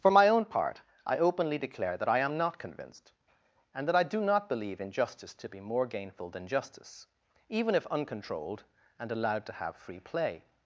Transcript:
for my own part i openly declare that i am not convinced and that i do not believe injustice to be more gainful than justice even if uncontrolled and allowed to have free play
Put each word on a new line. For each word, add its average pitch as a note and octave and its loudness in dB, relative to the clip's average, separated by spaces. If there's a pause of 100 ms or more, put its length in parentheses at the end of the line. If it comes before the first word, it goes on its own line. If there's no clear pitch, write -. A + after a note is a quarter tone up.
for G3 6
my G3 10
own A3+ 6
part E2 -2 (240)
i C3 0
openly E3+ 2
declare G#2 -2
that G#2+ -2
i A#2 4
am C#3 0
not E3+ -2
convinced - -14 (640)
and C#3 -4
that E3+ 2
i F3+ 6
do F3+ 0
not G3+ 2
believe G#2 -4
injustice G2 -2
to - -12
be F#2+ -14
more A2+ -2
gainful G2 -8
than F2+ -10
justice - -6 (440)
even A3 0
if E3 2
uncontrolled G#2 -4 (360)
and A#2 -8
allowed A2 -2
to - -10
have E2+ -6
free F2+ -14
play A#2+ -4 (200)